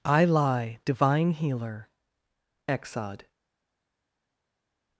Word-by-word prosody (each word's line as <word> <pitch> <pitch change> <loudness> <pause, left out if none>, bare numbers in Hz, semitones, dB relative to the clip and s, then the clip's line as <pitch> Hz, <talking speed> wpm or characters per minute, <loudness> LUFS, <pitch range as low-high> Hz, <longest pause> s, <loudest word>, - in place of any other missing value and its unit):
I 150 +4 +5
lie 130 -9 +1
divine 145 +5 +3
Healer 115 -9 -5 0.8
(Exod. 100 -2 -6
135 Hz, 60 wpm, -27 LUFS, 115-155 Hz, 0.8 s, I